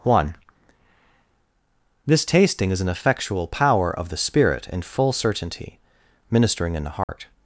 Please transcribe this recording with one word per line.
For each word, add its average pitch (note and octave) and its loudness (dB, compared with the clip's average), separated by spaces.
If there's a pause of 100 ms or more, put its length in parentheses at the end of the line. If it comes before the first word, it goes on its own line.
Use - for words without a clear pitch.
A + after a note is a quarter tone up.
One E2+ 2 (1700)
This D#3 2
tasting E3 2
is F#2 0
an F#2 0
effectual F#2 -2
power G2+ 0
of E2+ -8
the - -8
Spirit F2+ 0
in F2+ -6
full C3+ -2
certainty, - -6 (520)
ministering G#2+ 2
in D#2 -4
the D2 -10
heart. - -8 (180)